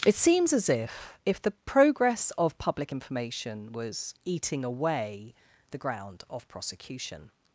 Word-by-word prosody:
It 210 - +7
seems 340 0 +6
as 250 -8 +3
if 115 -1 -1
if 195 -1 +2
the 210 - 0
progress 265 -5 +5
of 165 -3 +2
public 145 -1 -3
information 120 -4 -6
was 115 -2 -6
eating 165 -5 -2
away 120 -5 -3 0.4
the 145 - -9
ground 100 -10 -7
of - - -10
prosecution. 100 +7 -9
135 Hz, 135 wpm, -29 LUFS, -, 0.4 s, It